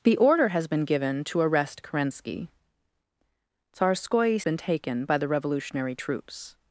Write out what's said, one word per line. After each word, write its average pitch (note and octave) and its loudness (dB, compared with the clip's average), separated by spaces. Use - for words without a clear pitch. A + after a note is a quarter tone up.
The A3+ 6
order C#4 6
has E3+ -2
been D3+ 0
given C#3 0
to - 0
arrest D#3 0
Kerensky. C#3+ -4
Tsarskoye A3 2
Been D#3+ 0
taken C#3 -4
by D3 0
the C#3+ -2
revolutionary C#3 -2
troops. - -10